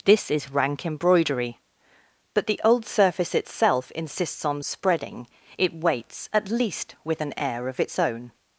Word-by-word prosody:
This 205 +2 +5
is 145 -2 -1
rank 140 0 0
embroidery, 155 -7 +2 0.7
but - - +1
the 215 - 0
old 230 +1 +5
surface 190 -4 +2
itself 130 0 +1
insists 165 +2 -4
on 145 -1 -1
spreading 165 -7 -2 0.3
it 180 -2 +2
waits 160 -7 -2
at 215 -2 +1
least 230 -4 -2
with 160 0 -2
an 150 -2 -4
air 125 -3 -3
of 130 - -6
its - - -1
own. 120 +1 -1
160 Hz, 155 wpm, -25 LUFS, 135-185 Hz, 0.7 s, This